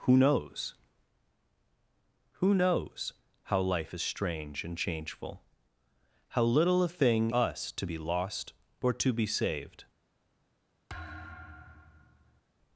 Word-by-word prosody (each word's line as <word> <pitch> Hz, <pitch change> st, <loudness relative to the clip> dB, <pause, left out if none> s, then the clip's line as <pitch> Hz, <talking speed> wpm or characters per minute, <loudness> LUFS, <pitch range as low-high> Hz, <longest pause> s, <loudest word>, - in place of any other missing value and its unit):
Who 130 Hz, 0 st, +8 dB
knows? 130 Hz, -, +3 dB, 1.6 s
who 195 Hz, +2 st, +3 dB
knows? 180 Hz, -1 st, +1 dB, 0.3 s
How 95 Hz, -, +1 dB
life 90 Hz, -5 st, -1 dB
is -, -, -4 dB
strange 80 Hz, -6 st, -3 dB
and 85 Hz, +1 st, -7 dB
changeful! 80 Hz, -2 st, -5 dB, 0.9 s
How 120 Hz, -, +1 dB
little 165 Hz, +10 st, +4 dB
a 180 Hz, -, +2 dB
thing 120 Hz, -9 st, +3 dB
us 125 Hz, -, 0 dB
to -, -, -4 dB
be 85 Hz, -2 st, -4 dB
lost 90 Hz, +5 st, -3 dB, 0.3 s
or 125 Hz, 0 st, +2 dB
to 130 Hz, -, +2 dB
be 110 Hz, -1 st, 0 dB
saved! -, -, -2 dB
110 Hz, 105 wpm, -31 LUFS, 85-135 Hz, 1.6 s, Who